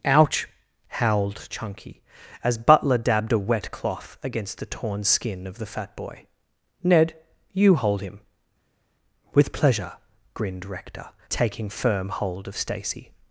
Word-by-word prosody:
"Ouch!" 150 +2 +5 0.4
howled 105 -3 -1
Chunky 100 -3 -9 0.4
as 120 -1 +1
Butler 135 +2 +6
dabbed 110 -2 +1
a 115 - +4
wet 105 +1 -1
cloth - - -6
against 115 -4 -5
the - - -7
torn 105 -3 -5
skin 100 -2 +2
of 95 +4 -11
the 110 - -6
fat 100 -1 -8
boy. - - -11 0.6
"Ned, 165 -3 +5 0.4
you 195 -1 +6
hold 105 -8 0
him." 100 +1 -10 1.1
"With 145 0 +5
pleasure," 115 - +2 0.4
grinned 95 -3 -5
Rector, 95 -2 -11 0.2
taking 110 -3 -1
firm 100 -3 -1
hold 95 -1 -5
of 100 - -10
Stacy. - - -4
110 Hz, 135 wpm, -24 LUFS, 100-125 Hz, 1.1 s, Butler